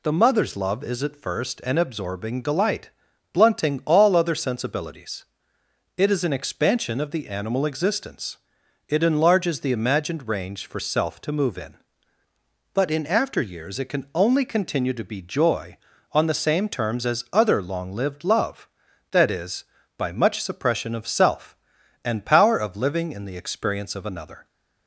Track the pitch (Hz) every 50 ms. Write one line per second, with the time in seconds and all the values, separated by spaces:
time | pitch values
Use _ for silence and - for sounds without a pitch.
0 | _ 151 151 170 214 254 240 226 147 98 - 101 98 95 104 123 - 107 123 120
1 | 139 147 - _ - 92 87 104 127 - - - - 127 135 160 175 143 113 101
2 | 98 90 92 90 101 110 120 127 117 147 151 170 214 220 135 - - - _ _
3 | _ _ _ _ _ _ - 170 214 226 226 - - 147 143 123 - 151 160 196
4 | 214 208 185 170 156 165 160 - - 135 123 120 - 113 101 101 82 80 - 80
5 | 76 - - - - _ _ _ _ _ _ _ _ _ _ _ _ _ _ -
6 | 190 196 202 170 170 165 143 123 - - - _ 147 175 240 233 - - 117 123
7 | 151 147 143 160 - - 101 101 101 110 120 131 147 151 135 - 165 202 208 -
8 | - - - - - - - _ _ _ _ _ _ _ _ _ _ _ 151 151
9 | 165 165 156 151 156 170 180 185 180 175 156 127 - 135 123 110 110 123 139 156
10 | 151 - 165 156 127 107 107 98 90 95 101 - - - - 101 - - - 123
11 | 92 85 - - - 151 147 151 143 123 90 90 80 80 - _ _ _ _ _
12 | _ _ _ _ _ _ _ _ _ _ _ _ _ _ _ 190 190 147 156 160
13 | 151 - 175 226 269 262 - 165 127 98 87 82 80 92 101 120 131 - - 139
14 | 135 _ _ 165 196 240 254 277 262 269 - 220 180 - - 139 127 127 127 113
15 | 107 92 107 98 90 87 - 139 160 170 127 78 82 90 85 _ _ _ _ _
16 | _ _ - 151 160 160 147 - - 156 151 180 208 202 - - 113 107 117 123
17 | 117 120 120 117 - _ - 202 233 220 156 107 92 90 95 90 90 92 95 110
18 | 131 147 139 143 - 180 220 226 - 73 - - - _ _ _ _ _ _ _
19 | _ _ - 185 156 110 101 90 85 90 - - - _ _ _ _ _ _ -
20 | 98 87 87 107 160 220 - - - - - _ - 127 117 - - 120 117 113
21 | 110 - - - 190 143 - - - - _ _ _ _ _ _ _ _ _ _
22 | _ 123 117 107 - - 151 165 196 226 233 110 107 101 87 101 120 143 147 165
23 | 165 170 120 101 101 98 92 90 - - - _ - 107 101 101 104 - - 101
24 | 90 107 95 85 78 71 - - - _ _ _ _ _ _ _ _